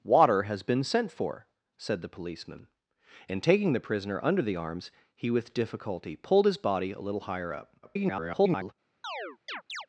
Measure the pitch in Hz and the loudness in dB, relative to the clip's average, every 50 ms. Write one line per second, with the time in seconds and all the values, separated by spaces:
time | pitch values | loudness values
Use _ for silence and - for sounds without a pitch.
0 | _ 98 120 151 160 123 107 95 101 104 107 98 - - 123 131 135 - - 233 | _ 4 6 8 8 8 6 2 2 0 -4 -4 0 0 0 0 0 2 0 0
1 | 233 185 - - 101 78 - - - _ _ _ _ _ _ _ - - 107 87 | 0 0 -4 -4 -4 -4 -4 -8 -14 _ _ _ _ _ _ _ -4 -4 -4 -4
2 | 82 87 - - 85 87 82 - - - 76 76 - _ _ _ _ _ _ _ | -4 -12 -12 -10 -10 -10 -10 -10 -12 -16 -16 -16 -18 _ _ _ _ _ _ _
3 | _ _ - - - - 92 98 - 156 185 208 208 185 131 107 - - 110 101 | _ _ -20 -20 -10 -6 -6 0 4 6 6 6 6 2 2 0 0 -2 -2 -2
4 | 95 101 98 - - 143 190 190 135 104 95 85 82 78 82 87 - - _ _ | -2 -2 -4 0 0 2 2 2 2 0 -2 -2 -2 -4 -6 -8 -10 -12 _ _
5 | _ _ _ _ - 120 117 120 110 - _ 120 113 110 - 107 - 110 95 82 | _ _ _ _ -2 0 0 0 -2 -2 _ -2 -2 -2 -4 -8 -6 -6 -6 -6
6 | - 90 80 - - - 190 196 202 208 185 - - 110 98 92 92 95 101 - | -6 -10 -12 -12 0 4 4 6 6 4 2 2 0 0 0 2 -2 -4 -6 -6
7 | - 101 101 101 - - 92 92 90 85 78 71 - _ _ _ - - _ 202 | -6 -4 -6 -4 -4 -6 -6 -6 -4 -6 -8 -8 -10 _ _ _ -20 -10 _ -2
8 | 202 190 - 85 82 170 170 - 196 190 160 95 92 104 - _ _ _ _ _ | -2 0 -2 -2 -6 -6 2 2 4 4 4 0 -2 -8 -12 _ _ _ _ _
9 | - 784 698 539 440 359 139 _ _ 571 - - - _ - - - | -14 -12 -10 -10 -10 -12 -14 _ _ -14 -14 -14 -14 _ -16 -14 -12